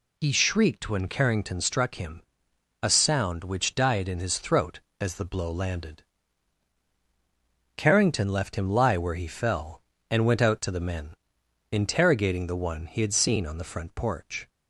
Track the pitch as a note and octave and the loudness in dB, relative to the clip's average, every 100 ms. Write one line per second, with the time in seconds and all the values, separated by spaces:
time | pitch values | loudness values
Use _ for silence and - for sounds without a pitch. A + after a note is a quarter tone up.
0 | _ _ D3 B2 - G#3 G#3+ - - G2+ | _ _ -2 2 2 4 2 2 -2 -2
1 | F#2 - C3 A2 F#2+ F2+ - - B2 - | -2 0 2 2 -2 -4 -2 0 -2 -4
2 | E2+ D#2+ _ _ _ _ _ _ G#2+ - | -10 -10 _ _ _ _ _ _ 2 4
3 | - D3 F#2+ E2+ F#2 F#2 - - C3 G#2+ | 4 2 0 -4 -4 -4 -2 2 2 2
4 | F#2+ F2 F#2 - - D#3 F2+ - _ _ | -2 -4 -4 -4 0 0 0 -10 _ _
5 | G2 - F#2 F#2 E2+ E2+ F#2+ F2+ D#2+ D#2 | -6 -4 -6 -4 -4 -2 -4 -4 -8 -16
6 | _ _ _ _ _ _ _ _ _ _ | _ _ _ _ _ _ _ _ _ _
7 | _ _ _ _ _ _ _ - D3+ G3+ | _ _ _ _ _ _ _ 2 6 6
8 | G3 - G2 G2 G2 - F#2+ G#2+ C3 F#2 | 6 2 0 0 -2 -2 0 4 4 2
9 | F2 E2+ E2+ - A#2 E2+ D#2 - _ _ | -2 -4 -8 -4 -2 -2 -6 -16 _ _
10 | _ A2+ A2+ A#2 A#2 A2 - F2+ F2 E2+ | _ 2 2 4 2 2 -2 -2 -2 -4
11 | D#2 - _ _ _ _ _ G#2 G2+ - | -8 -16 _ _ _ _ _ -2 0 2
12 | F3 B2+ G2 F2+ F2 F2+ F2 D#2+ E2 - | 4 4 2 0 -2 -2 -4 -4 -6 -2
13 | G#2+ G#2 - G#2+ D#2 D#2+ E2 - E2 - | 0 0 2 0 -2 -6 -8 -10 -10 -4
14 | A#2 F2 _ - - _ | -4 -4 _ -12 -12 _